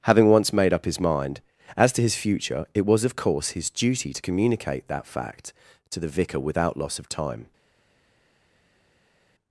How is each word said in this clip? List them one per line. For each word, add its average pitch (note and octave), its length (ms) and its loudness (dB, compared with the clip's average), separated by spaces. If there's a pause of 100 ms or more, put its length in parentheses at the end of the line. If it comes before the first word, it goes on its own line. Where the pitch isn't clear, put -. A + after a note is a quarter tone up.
Having A2 240 8
once G#2+ 220 6
made F#2+ 220 2
up E2+ 120 -2
his E2+ 140 -4
mind C#2+ 420 -2 (340)
as B2 180 6
to - 80 0
his A#2 140 2
future, F#2 580 -4
it G2+ 120 0
was G#2+ 180 4
of B2 120 -2
course D#2 360 -2
his E2 180 -8
duty A#2+ 440 -2
to - 120 -10
communicate F#2 640 -2
that C#2+ 200 -8
fact - 460 -10 (380)
to - 100 -8
the E2 80 -4
Vicar D#2 300 -2
without D2+ 380 -2
loss D2 220 -6
of - 100 -16
time. B1 380 -8 (2000)